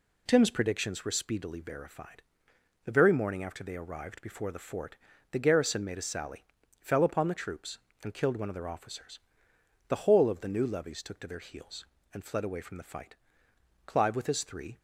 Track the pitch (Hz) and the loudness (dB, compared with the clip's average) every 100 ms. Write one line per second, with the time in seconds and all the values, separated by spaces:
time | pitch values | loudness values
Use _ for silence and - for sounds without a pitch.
0 | _ _ - 247 214 - 110 101 107 90 | _ _ 6 8 8 4 0 0 -4 -4
1 | 107 - - 107 92 85 85 73 73 - | -4 -4 -2 -6 -4 -10 -10 -14 -14 -14
2 | 80 - _ _ _ _ _ _ - 123 | -16 -18 _ _ _ _ _ _ 2 8
3 | 190 151 104 95 95 - 92 90 85 78 | 8 8 2 -2 -6 -8 -8 -8 -8 -8
4 | 76 - - - 101 85 - 98 73 - | -10 -10 -14 -6 -6 -6 -8 -8 -8 -14
5 | _ _ _ 127 143 160 135 104 98 90 | _ _ _ 0 4 4 4 -2 -4 -6
6 | - 87 71 67 _ _ _ _ - 139 | -6 -6 -8 -12 _ _ _ _ 0 2
7 | 165 - 160 175 - 80 - - _ _ | 4 2 0 -2 -6 -8 -12 -16 _ _
8 | 107 - 139 120 104 92 85 82 - - | -12 0 0 0 -6 -6 -6 -8 -12 -16
9 | - - _ _ _ _ _ _ _ 127 | -16 -20 _ _ _ _ _ _ _ -2
10 | - 208 127 92 98 101 127 98 82 78 | 6 8 6 2 -4 -2 0 -2 -8 -12
11 | - 101 90 87 - - - - - _ | -12 -14 -10 -12 -12 -16 -14 -18 -18 _
12 | _ 101 - 110 101 90 - 90 - - | _ -14 -4 -4 -2 -6 -8 -14 -10 -12
13 | - - _ _ _ _ _ _ - 139 | -12 -20 _ _ _ _ _ _ -2 2
14 | 110 117 123 143 - 87 76 123 | 2 2 -2 -4 -6 -10 -12 -14